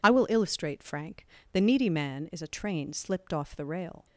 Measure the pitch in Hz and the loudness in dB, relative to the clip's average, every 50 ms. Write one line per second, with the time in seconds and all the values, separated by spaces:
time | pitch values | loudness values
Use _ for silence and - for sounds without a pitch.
0 | - 208 247 262 233 - 220 226 208 - - - - 151 143 - - - - 147 | 6 6 6 6 4 4 2 0 2 0 -2 -6 -6 -6 -6 -8 -12 -10 -10 -8
1 | 151 160 - - _ _ - - _ _ - 185 196 220 262 277 262 202 165 151 | -8 -10 -14 -16 _ _ -20 -20 _ _ 2 4 6 6 6 4 4 2 2 2
2 | 147 139 131 139 151 - - 156 160 151 - - - 208 190 156 139 143 156 - | 0 -2 -4 -6 -8 -10 -10 -12 -10 -10 -10 -8 -6 -4 -4 -4 -4 -4 -8 -10
3 | - - - - _ _ 170 151 147 - - - 147 139 160 185 180 - - - | -4 -4 -4 -4 _ _ -4 -4 -4 -6 -10 -10 -8 -6 -6 -6 -8 -10 -12 -16
4 | - _ _ | -20 _ _